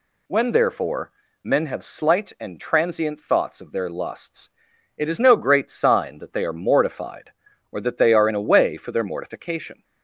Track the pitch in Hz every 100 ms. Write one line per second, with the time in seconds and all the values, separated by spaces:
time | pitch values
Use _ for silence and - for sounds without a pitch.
0 | _ _ _ 190 247 156 104 - 87 69
1 | 82 _ _ _ 104 139 156 120 - -
2 | 151 180 208 - 107 82 - 156 175 160
3 | 156 151 - 110 78 - 82 95 90 85
4 | 82 - - - - _ _ _ _ -
5 | 151 170 262 208 123 143 - - 135 113
6 | 73 73 85 110 87 82 101 139 98 -
7 | - - - _ _ _ _ 107 107 117
8 | 120 110 107 107 107 190 98 78 - 113
9 | 104 73 69 - - 165 - - _ _